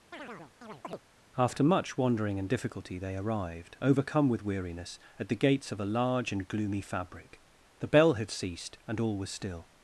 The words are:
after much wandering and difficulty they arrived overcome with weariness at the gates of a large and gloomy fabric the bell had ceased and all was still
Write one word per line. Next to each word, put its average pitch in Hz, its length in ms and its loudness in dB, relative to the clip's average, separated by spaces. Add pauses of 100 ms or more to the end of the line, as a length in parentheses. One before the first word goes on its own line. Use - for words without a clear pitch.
(1400)
after 127 280 2
much 170 320 2
wandering 110 420 2
and 95 100 -4
difficulty 101 480 -4
they 95 200 -6
arrived 95 640 -4
overcome 139 480 4
with 107 160 0
weariness 92 540 -4 (200)
at 107 80 -4
the 120 80 0
gates 139 380 2
of 104 80 -4
a 101 40 0
large 123 460 0
and 98 160 -2
gloomy 104 340 -2
fabric - 600 -8 (400)
the - 80 -4
bell 156 240 8
had 107 180 -2
ceased - 560 -8
and 113 140 -2
all 110 160 0
was 98 140 -4
still 87 360 -8 (180)